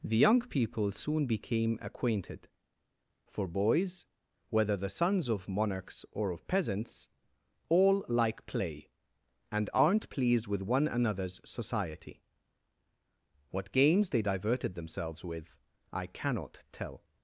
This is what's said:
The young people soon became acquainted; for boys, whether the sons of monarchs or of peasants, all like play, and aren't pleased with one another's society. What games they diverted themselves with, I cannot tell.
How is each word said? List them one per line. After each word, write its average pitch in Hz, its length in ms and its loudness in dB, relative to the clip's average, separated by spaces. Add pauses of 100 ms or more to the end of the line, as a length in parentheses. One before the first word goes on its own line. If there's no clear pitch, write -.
The 110 140 0
young 214 240 6
people 110 500 -2
soon 147 360 -2
became 113 520 0
acquainted; 101 680 -4 (800)
for 98 200 -4
boys, 113 600 0 (400)
whether 104 280 2
the 95 120 -4
sons 175 400 2
of 104 200 -2
monarchs 98 640 -2
or 107 180 0
of 85 180 -6
peasants, 120 640 -2 (580)
all 196 400 4
like 117 380 0
play, 82 420 -4 (640)
and 107 220 0
aren't 175 360 4
pleased 120 380 2
with 98 140 0
one 123 260 2
another's 98 560 -2
society. - 760 -4 (1300)
What 98 220 -4
games 160 380 4
they 117 120 2
diverted 101 520 0
themselves 82 500 -6
with, 82 340 -8 (340)
I 92 140 -4
cannot 104 680 -6
tell. 71 320 -10 (200)